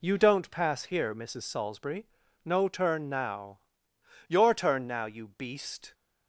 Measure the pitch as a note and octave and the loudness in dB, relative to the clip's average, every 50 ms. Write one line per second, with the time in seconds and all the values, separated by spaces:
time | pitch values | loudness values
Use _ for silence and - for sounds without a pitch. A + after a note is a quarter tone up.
0 | E3+ F3 G3 F#3 G#3+ G#3 G#3 F#3+ F3+ - - E3+ F3 D#3 C#3 A#2+ - - F3+ E3+ | 0 0 4 6 8 8 8 6 0 -4 -2 0 0 0 0 -2 -6 -4 -2 -2
1 | C3+ G#2+ A2 A2 A2 - - B2 - - - B2+ G#2+ G#2 G#2+ - - C#3 D#3+ G3+ | 0 -2 -2 -6 -10 -10 -10 -10 -10 -6 -4 -4 -4 -4 -6 -8 -8 -8 -8 -8
2 | A3+ _ _ _ _ _ _ _ _ E3 F3+ F#3 G3 F#3 - - F#3 E3+ D#3+ D#3 | -10 _ _ _ _ _ _ _ _ 0 2 2 2 0 0 0 2 2 2 0
3 | D3+ C#3 C#3 C3+ B2+ A2 G2+ G2+ G2 G2+ G2+ _ _ _ _ _ _ _ _ _ | -2 -4 -4 -2 -2 -4 -4 -8 -10 -14 -16 _ _ _ _ _ _ _ _ _
4 | _ _ - - - _ E3 F#3 A3 A#3 A#3 - - E3 C#3 C3 B2+ A#2+ A#2+ A#2 | _ _ -20 -20 -8 _ 4 6 6 6 4 2 2 0 0 0 -2 -4 -6 -6
5 | A2+ A2 G#2+ A2+ A2 G#2 G#2 - C3+ A#2+ C3 C#3+ - - - - - - _ _ | -6 -6 -8 -12 -14 -16 _ -12 -10 -10 -10 -10 -12 -12 -14 -14 -16 -20 _ _
6 | _ _ _ _ _ | _ _ _ _ _